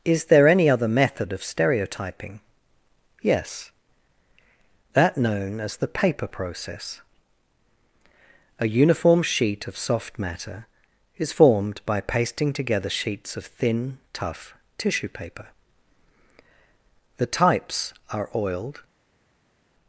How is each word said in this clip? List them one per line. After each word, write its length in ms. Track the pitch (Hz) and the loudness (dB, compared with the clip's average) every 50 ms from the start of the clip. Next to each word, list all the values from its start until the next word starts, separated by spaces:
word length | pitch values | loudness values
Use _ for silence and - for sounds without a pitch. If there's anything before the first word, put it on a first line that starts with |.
| _ | _
Is 220 | 170 165 156 - | 0 0 0 4
there 220 | - 165 147 143 | 6 8 8 10
any 200 | 147 180 190 170 | 8 8 6 6
other 200 | 147 131 113 117 | 4 4 4 2
method 440 | 110 110 131 139 120 - - 107 95 | 0 2 2 2 2 0 -4 -6 -6
of 120 | 98 92 - | -6 -8 -8
stereotyping? 960 | - - - 165 160 139 110 95 - - - 101 92 - _ - - 98 107 _ _ _ _ _ _ _ _ _ _ _ _ _ _ _ _ | -10 -4 -2 0 0 0 0 -2 -6 -6 -8 -8 -10 -10 _ -16 -16 -16 -18 _ _ _ _ _ _ _ _ _ _ _ _ _ _ _ _
Yes; 500 | - 214 156 95 87 - - - - - _ _ _ _ _ _ _ _ _ _ _ _ _ _ _ _ _ _ _ _ _ _ _ _ _ | 0 0 0 0 -2 -8 -14 -14 -16 -18 _ _ _ _ _ _ _ _ _ _ _ _ _ _ _ _ _ _ _ _ _ _ _ _ _
that 240 | 135 156 180 - | 4 4 4 2
known 420 | 147 120 113 104 101 98 98 104 110 | 0 0 0 0 -2 -4 -4 -6 -6
as 160 | 107 104 - | -6 -8 -4
the 120 | - 135 - | -6 -6 -6
paper 380 | _ - - 185 143 - - | _ 0 0 0 0 -2 -8
process. 760 | - - - 95 90 85 - - - 73 - - - - - _ _ _ _ _ _ _ _ _ _ _ _ _ _ _ _ _ _ _ _ _ _ _ _ _ _ - _ _ _ _ - | -10 -6 -8 -8 -8 -8 -10 -12 -12 -12 -12 -14 -16 -16 -18 _ _ _ _ _ _ _ _ _ _ _ _ _ _ _ _ _ _ _ _ _ _ _ _ _ _ -20 _ _ _ _ -4
A 60 | 120 110 | -4 0
uniform 540 | 107 120 143 165 160 - - 170 170 175 160 | 2 4 4 4 4 4 6 4 4 6 2
sheet 440 | - - - 123 104 101 101 - | -2 0 0 0 0 -2 -4 -10
of 100 | - - | -12 -8
soft 400 | - - - 123 113 - - - | -8 -4 -2 -2 -4 -4 -10 -8
matter 500 | - 101 87 85 - - - 95 104 113 _ _ _ _ _ _ _ _ _ _ | -8 -6 -6 -6 -10 -12 -14 -14 -16 -18 _ _ _ _ _ _ _ _ _ _
is 160 | - 160 143 | -6 -6 -6
formed 500 | - - 160 139 113 101 101 104 101 - _ | 6 6 8 8 8 4 0 -4 -6 -6 _
by 140 | - 104 101 | -4 -4 -2
pasting 520 | - - - 120 120 - - - 151 147 139 | -4 -2 -2 -2 -2 -2 -4 -4 -4 -2 -2
together 380 | - 131 123 110 98 95 92 | -4 -4 -2 -2 -2 -2 -4
sheets 460 | - - - 113 104 101 _ - - | -6 -4 -4 -6 -6 -6 _ -12 -12
of 80 | 104 - | -12 -12
thin, 520 | - _ - 131 117 113 117 123 135 135 - _ _ - | -14 _ -2 -2 0 0 0 -4 -6 -10 -12 _ _ -10
tough 400 | - 104 85 76 - - - - _ _ _ _ | -8 -8 -8 -8 -10 -18 -20 -20 _ _ _ _
tissue 320 | - - 208 - - - 101 | -6 -4 -4 -2 -2 -6 -8
paper. 380 | _ - 92 82 _ - - - _ _ _ _ _ _ _ _ _ _ _ _ _ _ _ _ _ - _ _ _ _ _ _ _ _ _ _ _ _ _ _ _ | _ -12 -14 -14 _ -18 -20 -20 _ _ _ _ _ _ _ _ _ _ _ _ _ _ _ _ _ -20 _ _ _ _ _ _ _ _ _ _ _ _ _ _ _
The 100 | - 123 | -6 -4
types 680 | - - - 175 180 131 90 - - - - - - - - _ - | -4 0 2 4 4 4 2 -4 -6 -8 -8 -8 -8 -12 -18 _ -10
are 180 | - 107 101 - - | -8 -8 -8 -4 -4
oiled 460 | 113 104 95 90 90 104 135 147 - - _ _ _ _ _ _ _ _ _ _ _ _ _ _ _ _ _ _ _ _ | -4 -2 -2 -4 -6 -8 -10 -12 -16 -20 _ _ _ _ _ _ _ _ _ _ _ _ _ _ _ _ _ _ _ _